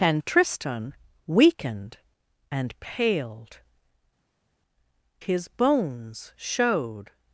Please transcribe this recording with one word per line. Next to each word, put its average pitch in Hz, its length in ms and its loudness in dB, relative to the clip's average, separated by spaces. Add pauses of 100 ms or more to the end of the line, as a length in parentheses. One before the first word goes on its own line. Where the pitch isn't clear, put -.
And 156 220 2
Tristan 131 680 -2 (320)
weakened 135 720 2 (520)
and 135 280 -2
paled, 127 800 -4 (1600)
his 180 300 -4
bones 143 880 -2
showed. 127 760 -2 (220)